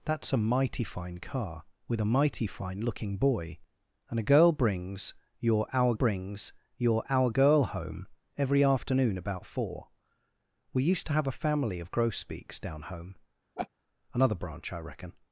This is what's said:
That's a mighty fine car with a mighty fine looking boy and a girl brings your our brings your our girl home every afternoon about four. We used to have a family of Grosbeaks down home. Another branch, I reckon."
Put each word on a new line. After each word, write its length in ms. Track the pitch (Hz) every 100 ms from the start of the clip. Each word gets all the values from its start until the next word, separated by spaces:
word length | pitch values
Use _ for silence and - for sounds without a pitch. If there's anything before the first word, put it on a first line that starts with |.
That's 280 | - 156 -
a 40 | 123
mighty 460 | 107 127 135 -
fine 360 | 117 - 87 87
car 440 | - 131 95 78 - _ -
with 140 | 113
a 100 | 107
mighty 360 | 127 147 - 107
fine 340 | - 95 95
looking 360 | 117 - 101 95
boy 420 | 139 110 82 82 - _ _ _ _
and 100 | 113
a 140 | 104
girl 180 | 143 170
brings 640 | 151 117 92 90 98 - - _ _
your 300 | 113 110 107
our 200 | 131 127
brings 600 | 113 127 95 95 101 - - _
your 280 | _ 120 113 -
our 200 | 131 127
girl 360 | 123 139 151
home 440 | 104 92 82 82 92 - _ -
every 260 | 135 143
afternoon 540 | 139 135 - 131 127 95
about 280 | 95 92 -
four. 440 | - 101 - - _ _ _ _ _ _ _ _
We 120 | 127
used 220 | 143 185 -
to 60 |
have 140 | 147 139
a 140 | -
family 380 | 156 151 123 90
of 120 | 85
Grosbeaks 680 | - 117 - - 80 - -
down 240 | 90 78
home. 320 | 78 87 90 - _ _ _ - - _ _ _ _
Another 240 | 120 131 95
branch, 360 | 85 73 -
I 80 | 87
reckon." 380 | 78 - 87 - _